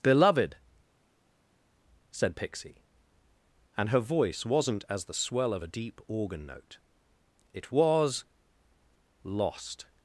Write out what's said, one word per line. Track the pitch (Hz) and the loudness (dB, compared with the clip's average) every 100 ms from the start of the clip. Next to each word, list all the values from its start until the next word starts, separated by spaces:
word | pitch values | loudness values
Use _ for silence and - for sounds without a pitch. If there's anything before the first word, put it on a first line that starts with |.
"Beloved!" | 135 135 190 156 82 - _ _ _ _ _ _ _ _ _ _ _ _ _ _ _ | 6 8 8 6 0 -4 _ _ _ _ _ _ _ _ _ _ _ _ _ _ _
said | - 101 85 | -2 -2 -2
Pixie, | 98 - - - _ _ _ _ _ _ _ _ _ - | -10 -10 -16 -20 _ _ _ _ _ _ _ _ _ -4
and | 104 | 2
her | 127 | 0
voice | 117 165 104 - 117 | 2 2 2 0 0
wasn't | 147 135 101 - | 0 0 -4 -4
as | 101 - | -6 -6
the | |
swell | - - 123 123 | -8 -4 -2 -2
of | 98 | -4
a | 82 | -6
deep | 113 113 - - | -8 -10 -12 -8
organ | 110 101 85 73 | -6 -4 -6 -10
note. | 65 _ - _ _ _ _ _ _ _ | -16 _ -20 _ _ _ _ _ _ _
"It | 95 - | -14 -2
was | 135 160 160 147 123 - _ _ _ _ _ _ _ _ _ | 2 4 4 2 -2 -12 _ _ _ _ _ _ _ _ _
lost. | 95 101 98 - - - - _ | -6 -2 -2 -2 -14 -14 -18 _